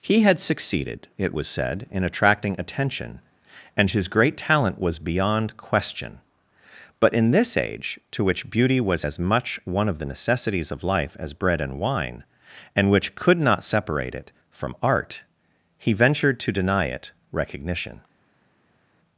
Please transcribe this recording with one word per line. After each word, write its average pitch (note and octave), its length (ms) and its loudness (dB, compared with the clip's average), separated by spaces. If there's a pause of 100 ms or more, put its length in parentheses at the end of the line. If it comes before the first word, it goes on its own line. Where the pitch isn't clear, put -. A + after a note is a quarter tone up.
He G#3+ 180 4
had G3 180 6
succeeded, - 680 -2 (120)
it G2 120 0
was D2 160 -4
said, - 440 -4
in F#2+ 120 -2
attracting G2+ 560 2
attention, F2+ 640 -6 (560)
and G2 140 4
his G2 160 0
great B2+ 280 2
talent C#3 460 0
was E2+ 160 0
beyond F#2+ 600 -2
question; - 640 -4 (800)
but - 140 4
in A#2 160 4
this G#3 260 2
age, A1+ 440 -4 (100)
to - 140 -4
which F#2 260 0
beauty B2+ 320 2
was F2+ 240 0
as D2 160 -4
much G2+ 460 0
one G2 240 0
of E2 100 -4
the D2+ 60 -6
necessities F#2 680 -2
of D2+ 140 -8
life F2 340 -2
as D#2 140 -8
bread E2+ 280 0
and C2+ 200 -6
wine, D2+ 420 -4 (540)
and G2 140 4
which - 260 2
could F3 240 2
not B2 240 2
separate C#2+ 500 -2
it - 160 -12 (220)
from - 280 -8
art, - 440 -2 (520)
he - 160 0
ventured B2+ 460 2
to - 140 -2
deny F#2+ 340 0
it C2 240 -8 (220)
recognition. D2+ 680 -6 (1200)